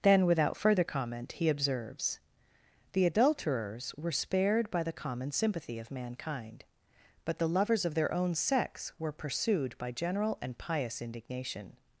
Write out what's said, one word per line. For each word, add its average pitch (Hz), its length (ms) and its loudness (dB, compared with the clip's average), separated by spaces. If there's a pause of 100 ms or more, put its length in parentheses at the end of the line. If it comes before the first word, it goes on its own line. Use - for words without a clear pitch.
Then, 196 220 8
without 160 320 4
further 202 260 4
comment, 120 500 -4
he 165 140 0
observes: 139 720 -2 (760)
"The 185 120 4
adulterers 143 920 2
were 160 160 -4
spared 202 600 0
by 170 120 0
the 160 80 -2
common 131 400 -6
sympathy 175 480 -2
of 113 120 -10
mankind; 123 760 -8 (580)
but 165 160 -4
the 165 80 2
lovers 202 380 0
of 160 80 0
their 156 200 0
own 180 200 0
sex - 640 -2
were 160 140 -4
pursued 151 680 -2
by 123 140 -6
general 196 500 -2
and 127 160 -6
pious 143 440 -4
indignation." 117 760 -8 (240)